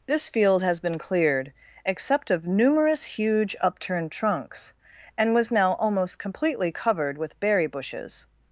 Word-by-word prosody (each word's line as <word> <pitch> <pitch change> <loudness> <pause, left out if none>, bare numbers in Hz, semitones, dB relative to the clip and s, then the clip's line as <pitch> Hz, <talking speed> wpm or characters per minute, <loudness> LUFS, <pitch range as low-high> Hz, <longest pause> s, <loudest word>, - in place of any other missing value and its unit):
This 305 +3 +2
field 195 -6 +3
has 175 -2 +1
been 170 -1 -3
cleared, 150 -6 0 0.3
except 275 +9 +1
of 175 -2 0
numerous 295 - +3
huge 215 -1 0
upturned 180 -3 -2
trunks, 215 +3 -2 0.4
and 220 +1 +3
was 235 0 +3
now 190 -4 +4
almost 190 -4 -1
completely 200 - -2
covered 150 -9 -1
with 160 -1 -8
berry 205 -5 +2
bushes. 140 -2 -6
190 Hz, 140 wpm, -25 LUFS, 170-225 Hz, 0.4 s, now